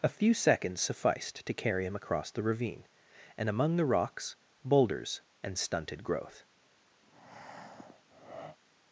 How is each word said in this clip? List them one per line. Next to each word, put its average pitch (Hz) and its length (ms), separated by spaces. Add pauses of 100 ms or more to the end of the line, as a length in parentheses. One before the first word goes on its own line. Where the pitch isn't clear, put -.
A - 60
few 220 240
seconds 92 480
sufficed - 640
to 117 80
carry 95 320
him 92 100
across 82 360
the 107 120
ravine, 113 440 (500)
and 110 100
among 131 280
the 170 100
rocks, 113 500 (280)
boulders, 117 580 (220)
and 95 160
stunted - 440
growth. - 400 (2500)